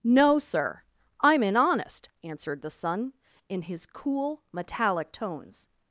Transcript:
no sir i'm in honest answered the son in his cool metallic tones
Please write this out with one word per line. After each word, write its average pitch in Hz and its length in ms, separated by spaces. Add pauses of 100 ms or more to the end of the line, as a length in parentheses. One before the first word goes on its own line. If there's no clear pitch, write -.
no 285 360
sir 147 440 (380)
i'm 294 220
in 202 120
honest 277 540 (140)
answered 151 380
the 156 80
son 190 440 (360)
in 185 140
his 170 220
cool 285 560 (100)
metallic 175 600
tones 156 560 (240)